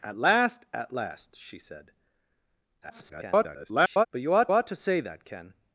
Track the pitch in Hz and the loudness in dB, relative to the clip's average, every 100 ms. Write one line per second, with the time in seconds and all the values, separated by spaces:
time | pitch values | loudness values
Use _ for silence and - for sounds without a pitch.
0 | 107 104 151 226 240 - _ 113 117 123 | -10 0 4 6 4 -2 _ -8 -6 -6
1 | 101 76 - - - 82 - 76 73 _ | -6 -8 -20 -20 -18 -18 -18 -20 -20 _
2 | _ _ _ _ _ _ _ _ - - | _ _ _ _ _ _ _ _ -20 -18
3 | - - 101 202 220 147 - 113 180 190 | -16 -14 0 0 0 -8 -2 2 4 4
4 | 226 127 139 196 233 208 240 190 - 180 | 0 -2 2 2 4 2 0 -6 -2 -2
5 | 104 78 - 98 87 _ _ | -2 -16 -16 -16 -16 _ _